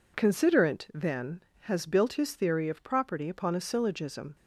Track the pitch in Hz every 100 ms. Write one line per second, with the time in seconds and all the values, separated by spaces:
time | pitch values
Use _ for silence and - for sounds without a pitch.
0 | _ - 214 190 320 330 160 117 - 151
1 | 170 131 127 175 _ _ - 180 165 190
2 | 240 - 294 - 180 160 156 156 - 262
3 | 262 160 147 175 180 180 - 240 226 165
4 | 151 - 147 147